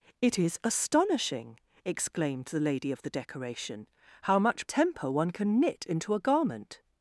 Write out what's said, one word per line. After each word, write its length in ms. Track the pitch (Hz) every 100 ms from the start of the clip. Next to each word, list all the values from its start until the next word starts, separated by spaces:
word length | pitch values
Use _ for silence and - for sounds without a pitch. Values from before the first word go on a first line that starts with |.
| _ _
'It 160 | 247 -
is 220 | 170 -
astonishing,' 960 | 226 - - 302 214 226 - 127 117 113 _ _
exclaimed 600 | 185 160 - - 151 131
the 140 | 127 160
'Lady 320 | 147 135 139
of 100 | 131
the 80 | 143
Decoration,' 800 | 139 123 135 123 120 - 107 107 _ - -
'how 140 | - 196
much 320 | 220 - -
temper 420 | 262 349 320 135
one 220 | 139 170
can 280 | 175 208 220
knit 260 | 330 - -
into 280 | 165 -
a 60 | 208
garment!' 640 | - 294 262 110 98 - _ _